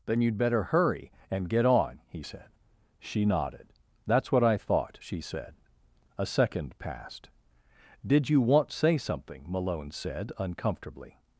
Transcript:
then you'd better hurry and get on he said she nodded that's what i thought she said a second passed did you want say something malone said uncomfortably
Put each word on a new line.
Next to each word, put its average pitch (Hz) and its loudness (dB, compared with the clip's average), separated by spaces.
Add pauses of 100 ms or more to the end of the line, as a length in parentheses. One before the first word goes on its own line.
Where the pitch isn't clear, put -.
then 117 2
you'd 117 2
better 117 2
hurry 156 0 (180)
and 95 -4
get 113 4
on 85 2
he 78 -10
said - -14 (500)
she - 0
nodded 82 0 (380)
that's 120 2
what 123 6
i 113 4
thought - -2
she 87 -8
said - -10 (640)
a 98 -2
second 85 -2
passed - -12 (760)
did 139 2
you 147 6
want 131 4
say 160 2
something 73 -6
malone 90 -2
said 85 -8
uncomfortably 87 -6 (220)